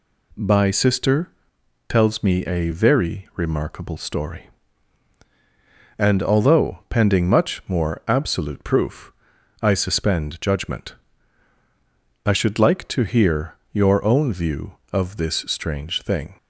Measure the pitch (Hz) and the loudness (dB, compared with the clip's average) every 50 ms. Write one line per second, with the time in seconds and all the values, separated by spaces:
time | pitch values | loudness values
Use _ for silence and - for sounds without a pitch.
0 | _ _ _ _ _ _ - - 110 95 104 101 101 98 95 - - 127 120 - | _ _ _ _ _ _ -10 -6 0 2 2 4 4 2 0 2 0 0 0 0
1 | - 135 135 151 175 _ _ _ _ _ _ _ _ _ _ _ _ _ - 117 | 0 0 0 0 -2 _ _ _ _ _ _ _ _ _ _ _ _ _ 2 2
2 | 110 110 107 - - 95 90 92 - - 90 87 85 85 82 85 107 120 147 127 | 2 2 0 0 0 0 0 0 0 -2 -2 -2 -2 -2 -2 2 4 4 4 4
3 | 90 85 92 101 - _ _ - 85 80 80 76 76 73 - - 85 - 80 76 | 2 -2 -4 -8 -12 _ _ -4 -4 -2 -2 -4 -4 -6 -8 -10 -8 -8 -8 -8
4 | - - - 80 76 73 80 80 - - _ _ _ _ _ _ _ _ _ _ | -8 -6 -6 -6 -6 -6 -10 -14 -16 -20 _ _ _ _ _ _ _ _ _ _
5 | _ _ _ _ _ _ _ _ _ _ _ _ _ _ _ _ _ _ _ - | _ _ _ _ _ _ _ _ _ _ _ _ _ _ _ _ _ _ _ 0
6 | 107 104 101 92 85 - 107 107 104 135 165 151 90 62 - - _ _ - 120 | 2 2 2 2 2 2 2 4 4 4 4 4 2 0 -4 -12 _ _ 0 2
7 | 110 101 98 90 87 87 107 156 175 - - - _ - 92 85 80 78 80 - | 4 4 4 4 4 4 2 2 2 0 -10 -12 _ -2 -2 0 0 -2 -4 -6
8 | _ - 113 139 151 - - - 78 76 69 - - - 131 127 87 60 - - | _ -2 -2 -2 -2 -4 -4 -4 -4 -4 -6 -8 -4 0 2 2 2 0 -6 -14
9 | - - _ _ _ _ _ _ _ _ _ _ - 107 101 - - - - - | -20 -20 _ _ _ _ _ _ _ _ _ _ 0 0 2 0 -2 -4 -4 -2
10 | - 107 95 82 76 76 80 - - 101 98 92 - - - - _ - - _ | 0 0 0 0 -2 -4 -8 -6 -2 -2 -2 -2 -2 -8 -8 -10 _ -18 -20 _
11 | _ _ _ _ _ _ _ _ _ _ _ _ _ _ _ _ _ _ _ _ | _ _ _ _ _ _ _ _ _ _ _ _ _ _ _ _ _ _ _ _
12 | _ _ _ _ _ 104 98 - - 107 101 - 107 127 185 - - - - 131 | _ _ _ _ _ -2 -2 0 0 -2 2 4 2 2 2 0 -6 -6 -4 -4
13 | 117 90 - 120 107 87 78 76 80 82 - _ _ _ - 104 101 98 98 98 | -2 0 2 2 4 4 2 0 -4 -8 -14 _ _ _ 0 2 4 4 4 4
14 | - 107 120 143 156 135 95 87 85 82 71 73 80 98 - _ _ _ - 95 | 2 2 2 2 0 -2 -2 -2 -2 -4 -4 -4 -8 -12 -14 _ _ _ -4 -4
15 | 92 90 98 - 82 78 - - - - - - - 82 76 71 73 80 - - | -4 -4 -4 -4 -4 -4 -4 -6 -6 -6 -8 -6 -4 -6 -6 -6 -6 -8 -8 -8
16 | - - 98 80 71 - - _ _ | -4 -4 -4 -4 -4 -8 -16 _ _